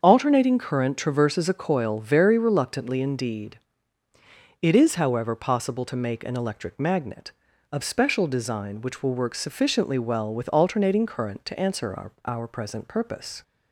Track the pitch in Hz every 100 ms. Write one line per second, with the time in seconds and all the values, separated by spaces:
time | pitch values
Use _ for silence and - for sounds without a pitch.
0 | 175 247 294 277 262 247 - 139 131 139
1 | 160 139 147 180 165 185 - 139 113 110
2 | 110 147 196 226 226 190 123 139 123 131
3 | 139 135 127 110 107 - _ _ _ _
4 | _ _ _ - _ _ 170 196 320 175
5 | 143 120 113 117 - 123 127 123 123 127
6 | 120 113 - 123 117 104 - - 147 185
7 | 127 - - _ _ _ _ 143 - -
8 | 262 - 170 127 120 110 101 104 127 -
9 | 135 123 123 - 120 - 277 - - 131
10 | 117 117 107 110 - 151 180 214 196 202
11 | 226 - 104 - - - 190 - 104 98
12 | 98 _ - 117 117 - 104 113 - 220
13 | 226 - - - _ _ _